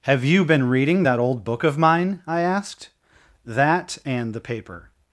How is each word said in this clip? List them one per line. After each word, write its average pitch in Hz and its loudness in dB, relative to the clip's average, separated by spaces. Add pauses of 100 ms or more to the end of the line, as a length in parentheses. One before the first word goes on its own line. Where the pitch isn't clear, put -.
"Have 135 2
you 175 4
been 147 2
reading 139 2
that 123 2
old 123 -2
book 113 -4
of 147 0
mine?" 170 2
I 170 -4
asked. 190 -4 (560)
"That 143 0
and 120 -4
the 113 -10
paper. 95 -12 (220)